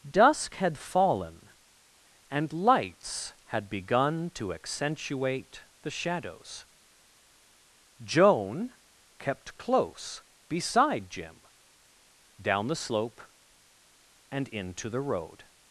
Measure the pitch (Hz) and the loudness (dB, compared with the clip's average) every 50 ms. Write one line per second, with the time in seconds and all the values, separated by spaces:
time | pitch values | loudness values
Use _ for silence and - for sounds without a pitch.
0 | - 143 - 180 226 277 302 - - - - - 190 170 151 - - - - 185 | -16 0 6 8 8 8 8 4 -4 -8 -4 0 0 0 0 -2 -12 0 2 4
1 | 196 185 135 98 90 82 82 82 - - - _ _ _ _ _ _ _ _ _ | 4 4 2 0 -2 -8 -12 -18 -20 -20 -20 _ _ _ _ _ _ _ _ _
2 | _ _ _ _ _ _ 139 147 156 151 156 165 185 233 262 196 107 92 87 _ | _ _ _ _ _ _ -4 -2 -2 -2 -4 0 4 4 4 4 2 -6 -10 _
3 | - - - - - - - - _ - - 110 104 101 110 98 92 98 123 123 | -12 -10 -10 -10 -10 -12 -14 -18 _ -4 -4 -4 -4 -4 -8 -8 0 2 4 4
4 | 135 147 160 165 165 175 _ - 113 92 85 82 - - - - 147 147 156 - | 4 2 0 -2 -6 -8 _ -6 -6 -6 -6 -8 -8 -12 -6 -4 -4 -4 -4 -4
5 | - - 147 131 131 131 131 131 - _ - - - - _ _ - 156 - - | -6 -8 -4 -2 -2 -2 -2 -4 -8 _ -20 -20 -20 -20 _ _ -12 -10 -8 -6
6 | - 170 175 170 127 92 82 - - - - - - _ _ _ _ _ _ _ | -4 -4 -4 -4 -6 -10 -14 -14 -18 -16 -16 -16 -18 _ _ _ _ _ _ _
7 | _ _ _ _ _ _ _ _ _ _ _ _ _ _ _ _ _ _ _ - | _ _ _ _ _ _ _ _ _ _ _ _ _ _ _ _ _ _ _ -18
8 | 120 104 - 156 185 208 175 120 101 95 110 165 233 254 - _ _ _ _ _ | -10 0 6 8 8 8 8 4 0 -4 -4 -6 -8 -8 -10 _ _ _ _ _
9 | _ _ _ _ - 139 131 - _ - - - - - 254 247 120 82 - - | _ _ _ _ -4 -4 -4 -4 _ -20 -18 -10 -2 2 2 2 2 0 -6 -14
10 | - - - - - _ _ _ _ _ 151 175 - - - 220 277 302 226 120 | -14 -14 -14 -14 -16 _ _ _ _ _ -6 -4 -4 2 4 4 4 4 0 -4
11 | 98 90 - 92 82 80 80 - _ - _ _ _ _ _ _ _ _ _ _ | -6 -10 -12 -12 -12 -12 -16 -20 _ -20 _ _ _ _ _ _ _ _ _ _
12 | _ _ _ _ _ _ _ - 95 107 98 101 104 127 160 - - - 117 107 | _ _ _ _ _ _ _ -4 2 2 2 2 2 0 -2 -4 -2 -2 0 0
13 | 110 123 - - - - _ _ _ _ _ _ _ _ _ _ _ _ _ _ | 0 -2 -8 -16 -20 -20 _ _ _ _ _ _ _ _ _ _ _ _ _ _
14 | _ _ _ _ _ _ 139 139 139 - 110 104 92 92 90 - - 113 107 127 | _ _ _ _ _ _ -6 -6 -6 -4 -6 -8 -8 -8 -10 -10 -8 -6 -6 -4
15 | 139 143 113 90 80 85 - - - - _ _ _ _ | -2 -2 -2 -4 -4 -8 -16 -20 -20 -20 _ _ _ _